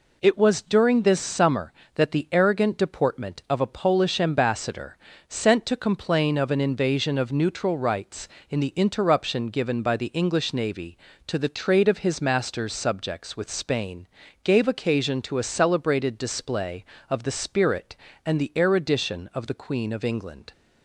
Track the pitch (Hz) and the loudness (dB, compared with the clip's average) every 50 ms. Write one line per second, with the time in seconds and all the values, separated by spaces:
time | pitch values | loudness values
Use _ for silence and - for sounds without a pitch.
0 | _ _ _ _ - 196 196 202 214 214 196 - - _ 208 214 226 240 247 240 | _ _ _ _ 2 2 4 6 4 4 4 2 -2 _ 4 4 4 6 4 4
1 | 202 202 190 180 - - - - 180 160 139 101 82 82 _ - - _ _ - | 4 4 2 2 0 -6 2 4 4 4 4 0 -4 -8 _ -20 -20 _ _ 0
2 | 156 151 - 151 143 _ 170 175 185 202 208 196 214 214 196 - 190 - - - | 0 2 2 -4 -2 _ 2 4 4 4 4 2 0 0 2 0 -2 -2 0 0
3 | 151 127 - - 113 98 90 - _ _ 143 123 135 - - - - 185 185 185 | 0 0 0 -4 -10 -10 -10 -14 _ _ 0 0 0 -4 -4 -2 0 2 4 4
4 | 185 180 - - 175 160 151 135 127 117 110 - - - 95 78 69 69 - _ | 2 0 0 -2 -2 0 2 2 2 2 0 -2 -6 -10 -10 -10 -14 -14 -18 _
5 | - - - - _ _ - - - 220 233 233 - - 254 - - 220 196 - | -20 -20 -20 -20 _ _ -12 0 4 4 4 4 0 -4 -6 -2 0 -2 -2 -2
6 | - - 170 156 151 151 147 143 139 123 147 139 139 139 131 120 135 131 139 139 | 0 0 0 2 2 2 2 0 0 0 0 0 0 0 0 0 0 0 2 0
7 | - 156 143 135 127 120 135 143 160 185 - - - 190 175 143 123 120 107 98 | 0 -2 0 -2 -2 -2 0 0 0 0 -2 -2 -2 -2 -2 0 0 0 0 -2
8 | 95 _ - - - - - - - _ 143 147 143 135 _ 170 190 208 - - | -4 _ -16 -18 -16 -18 -20 -20 -12 _ -2 -2 -2 -2 _ 0 0 0 0 0
9 | 202 175 156 139 - - - 127 117 117 104 139 123 120 120 120 110 120 117 113 | 2 4 2 2 2 -4 -4 -4 -4 -2 -2 -2 -2 -2 -2 -2 0 0 0 0
10 | 120 - - 165 175 180 165 160 - - - 127 113 107 98 95 85 87 - _ | -2 -4 -2 -2 0 0 0 0 -2 -2 -4 -2 -2 -4 -4 -6 -12 -14 -14 _
11 | - - - _ _ - - 151 139 147 _ - - - 185 190 202 208 202 - | -20 -20 -20 _ _ -6 -4 -2 -2 -4 _ -4 0 2 4 4 4 4 2 2
12 | - 185 160 - 147 135 131 127 123 - - 120 113 107 - - - 123 104 95 | -2 -2 -2 0 0 0 0 0 -2 -4 -6 -6 -6 -6 -6 -2 -2 -2 -2 -2
13 | - 98 85 - - - - - 107 - - - - - 135 117 104 92 90 87 | -6 -8 -8 -8 -12 -14 -10 -10 -8 -8 -8 -10 -4 -4 -4 -4 -4 -6 -10 -14
14 | 92 _ _ - - - _ _ _ - 190 220 220 254 - - - 175 151 143 | -16 _ _ -20 -20 -20 _ _ _ 4 4 4 4 2 -2 -2 0 0 2 2
15 | 127 143 135 131 - - 139 127 120 - - - 165 170 175 165 - 156 143 135 | 2 0 -2 -4 -4 -4 -4 -4 -4 -4 0 2 2 2 2 0 2 0 0 0
16 | 131 131 117 110 131 117 - - - - 127 107 95 90 87 92 - - - - | 0 -4 -4 -4 -8 -6 -6 -8 -6 -4 -4 -4 -4 -4 -8 -10 -14 -20 -20 -20
17 | _ _ 135 120 117 135 - - - - _ 196 190 147 101 87 - _ - _ | _ _ -6 -4 -4 -6 -6 -6 -10 -4 _ 0 2 2 0 -2 -6 _ -20 _
18 | - - - _ _ 160 160 151 143 - _ 156 175 185 190 190 151 151 147 127 | -20 -20 -20 _ _ -2 0 0 -2 -2 _ 0 2 2 2 2 2 0 0 0
19 | - - 98 87 90 - - 131 117 - 120 - - - 143 123 113 107 113 107 | 0 -6 -6 -8 -10 -8 -10 -8 -6 -6 -8 -8 -6 -6 -4 -4 -2 -4 -4 -4
20 | 117 120 117 113 95 87 76 67 - - _ _ _ _ _ _ | -4 -4 -4 -4 -6 -10 -16 -16 -20 -20 _ _ _ _ _ _